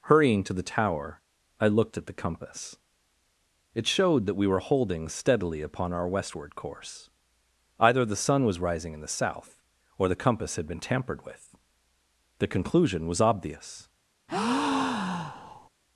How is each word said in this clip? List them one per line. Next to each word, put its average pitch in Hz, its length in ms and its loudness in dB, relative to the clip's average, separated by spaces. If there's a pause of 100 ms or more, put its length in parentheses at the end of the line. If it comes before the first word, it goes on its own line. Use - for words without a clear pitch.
Hurrying 135 400 6
to - 80 -6
the 90 100 -2
tower, 80 580 -2 (380)
I 110 80 4
looked 107 300 2
at 80 100 -8
the 87 60 -14
compass. - 640 -10 (1000)
It 113 100 -4
showed 165 400 2
that 98 80 0
we 98 140 2
were 95 120 4
holding 92 480 0
steadily 87 540 0
upon 87 320 -6
our 87 140 -2
westward 90 480 -4
course. - 540 -14 (720)
Either 123 240 6
the 104 120 0
sun 139 280 2
was 98 160 2
rising 85 340 -2
in 76 80 -12
the 76 60 -12
south, - 540 -6 (360)
or 95 100 2
the 90 80 2
compass - 400 0
had 80 120 -4
been 85 120 -8
tampered 123 460 -4
with. - 300 -20 (840)
The 101 80 0
conclusion 95 580 0
was 87 160 0
obvious. 95 680 -2 (2000)